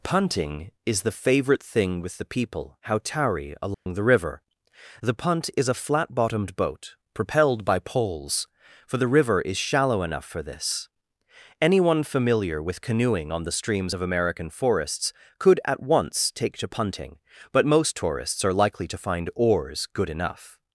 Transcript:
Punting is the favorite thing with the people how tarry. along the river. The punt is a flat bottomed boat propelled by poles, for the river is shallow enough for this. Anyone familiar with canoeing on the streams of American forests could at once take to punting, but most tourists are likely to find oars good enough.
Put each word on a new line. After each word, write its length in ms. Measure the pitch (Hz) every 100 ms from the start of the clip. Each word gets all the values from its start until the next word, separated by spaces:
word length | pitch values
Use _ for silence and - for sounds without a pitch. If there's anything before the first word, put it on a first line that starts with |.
Punting 680 | - 185 190 - 76 76 90 _
is 200 | - 107
the 80 | 110
favorite 500 | - 131 139 131 139
thing 400 | - 117 95 90
with 160 | 87 -
the 80 |
people 540 | - 123 117 85 73 _
how 180 | - 110
tarry. 520 | - 151 135 85 71 -
along 320 | 98 98 92
the 100 | 90
river. 380 | 107 120 82 69 _ _ _ - - -
The 120 | 113
punt 380 | 113 175 165 - -
is 120 | 127
a 140 | 123
flat 320 | - 147 -
bottomed 400 | 127 113 113 95
boat 400 | 92 85 67 - - _
propelled 500 | - 101 151 151 117
by 160 | 101 92
poles, 680 | - 131 110 78 71 - - _ _ - _
for 100 | 127
the 120 | 123
river 320 | 143 123 92
is 160 | - 95
shallow 460 | - 143 135 107
enough 220 | 85 73
for 160 | - 85
this. 480 | 73 - - - - _ _ _ _ - - _
Anyone 440 | 160 190 170 156
familiar 580 | 147 139 120 113 95 78
with 180 | 80 90
canoeing 520 | - 113 123 98 76
on 120 | 82
the 140 | 82 -
streams 380 | - 101 92
of 80 | 90
American 480 | 90 90 87 85 80
forests 640 | - 127 95 73 - - _ - _
could 220 | 190 185
at 180 | - 139
once 480 | 131 151 85 - -
take 280 | - 110 -
to 100 | 101
punting, 500 | - 104 - 67 - _ - -
but 120 | 131
most 300 | 143 151 151
tourists 480 | - 85 69 64 -
are 100 | 98
likely 340 | 92 104 - 87
to 80 | 90
find 320 | 101 87 85
oars 520 | - 117 95 67 69
good 240 | - - 85
enough. 500 | 78 87 - - - _